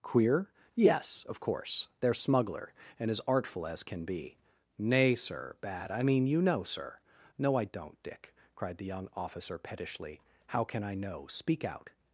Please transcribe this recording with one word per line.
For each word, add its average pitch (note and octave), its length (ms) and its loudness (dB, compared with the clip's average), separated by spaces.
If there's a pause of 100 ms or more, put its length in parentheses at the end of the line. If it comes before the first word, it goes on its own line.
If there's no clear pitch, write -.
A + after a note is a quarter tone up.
"Queer? B2+ 500 4 (220)
Yes, - 560 4
of - 100 -8
course. - 500 -2 (100)
They're B2 140 4
smuggler, A#2 600 0 (240)
and A2+ 140 0
as G#2 160 -2
artful F#2 400 0
as E2 160 -4
can F2 200 -6
be." E2 340 -6 (400)
"Nay, B2+ 380 6
sir, C2 460 -8
bad, F#2+ 300 -6
I A2 100 -2
mean C3 240 4
you D3+ 160 2
know, E3+ 220 2
sir." - 360 -8 (380)
"No, C#3 180 2
I A#2 100 2
don't, D#2+ 380 -10
Dick," - 320 -12 (220)
cried F2+ 220 -6
the G2 80 -10
young F#2+ 280 -8
officer F2+ 440 -8
pettishly. D#2+ 640 -10 (260)
"How A#2 160 0
can A2 200 -4
I G2+ 100 -6
know? G2 340 -6
Speak - 360 -2
out." - 260 -8 (240)